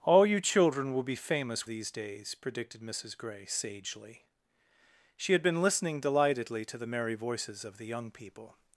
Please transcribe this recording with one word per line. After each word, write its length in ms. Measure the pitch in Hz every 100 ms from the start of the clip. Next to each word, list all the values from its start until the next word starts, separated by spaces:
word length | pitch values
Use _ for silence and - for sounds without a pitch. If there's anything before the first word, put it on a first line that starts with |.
"All 220 | - 180
you 160 | 208 208
children 520 | - 202 170 139 135
will 100 | 131
be 120 | 127
famous 520 | 127 - 151 127 113 -
these 240 | 110 104
days," 420 | - 104 101 104
predicted 480 | - 135 123 117 110
Missus 320 | 113 - 113
Gray 320 | - 117 101 98
sagely. 800 | - 110 101 95 107 107 117 _ _ _ _ _ _ _ _ _ _
She 180 | -
had 100 | 180
been 180 | 175 165
listening 380 | 190 - 170 151
delightedly 640 | 139 143 143 127 113 113 110
to 120 | 117
the 80 | 117
merry 260 | 120 117
voices 500 | 110 117 117 - 101
of 140 | 110 104
the 80 | 113
young 240 | 117 117
people. 480 | - 104 - 110 _ _